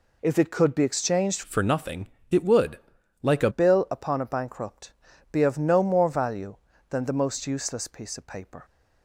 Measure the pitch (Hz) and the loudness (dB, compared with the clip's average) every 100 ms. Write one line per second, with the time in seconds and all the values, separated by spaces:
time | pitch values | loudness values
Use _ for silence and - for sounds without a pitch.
0 | _ _ 160 165 160 - 160 143 139 - | _ _ 0 2 0 2 2 4 0 0
1 | - 180 196 - - - 98 160 - 85 | -2 0 0 -4 -4 -2 0 0 -4 -10
2 | 98 _ _ 180 180 233 80 - _ _ | -12 _ _ 0 4 4 4 -6 _ _
3 | _ _ 131 147 113 - 175 190 - - | _ _ 0 2 2 4 4 4 2 -6
4 | - 139 127 131 127 - 107 _ - _ | -4 -4 -4 -6 -6 -8 -10 _ -20 _
5 | _ _ _ 156 143 139 151 180 196 180 | _ _ _ 2 2 2 2 4 4 2
6 | 175 147 123 107 98 - _ _ _ 131 | 2 0 -2 -4 -10 -14 _ _ _ -4
7 | 127 139 139 - - 139 - 120 - - | -2 -2 -2 -4 -6 -6 -6 -8 -10 -12
8 | 107 - - 98 92 - - _ _ _ | -14 -14 -12 -16 -14 -20 -20 _ _ _